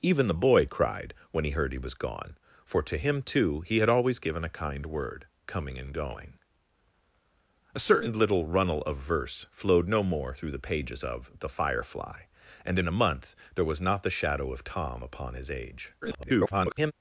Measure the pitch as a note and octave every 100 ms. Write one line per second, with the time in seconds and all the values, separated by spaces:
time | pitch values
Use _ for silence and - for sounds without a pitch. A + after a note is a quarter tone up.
0 | F3 D#3 A#2 E2 B2+ A2 - - A#1 -
1 | - - - E2 D2+ D2 C#2 C2 B1+ -
2 | B1+ G1+ - - _ - - F2 - E2
3 | C#3+ C#3+ - C#3+ F#2+ D2 E2 A2 G#2+ B2
4 | B2 B2 D#2+ D#2+ E2 - D#2 C#2+ D2+ D#2
5 | C2 - - _ - F#2 C#2+ B1+ C2+ D2+
6 | C#2 A1 - - _ _ _ _ _ _
7 | _ _ _ _ _ _ _ C3+ - -
8 | C#3+ G#2+ G#2 F#2+ D#2+ F2+ F#2 D2+ D#2 C#2+
9 | C#2 D#2+ B1 - - - G2+ F2 E2+ G#2+
10 | F#2+ D#2+ C2 C2 D#2+ C2+ - D#2+ C2 C#2
11 | B1+ A#1+ - - D2 - D2 A#1+ - -
12 | - - - _ - - - F2+ F2 F#2+
13 | G#2+ C#2 - - - - D#2+ D2+ F2+ G2+
14 | F#2+ - D#2+ C#2+ C2+ C#2 - - D2 A#1+
15 | A#1+ - B1+ B1 B1+ C2+ A1+ - - _
16 | - - - - - G2 F#2 - D#3 -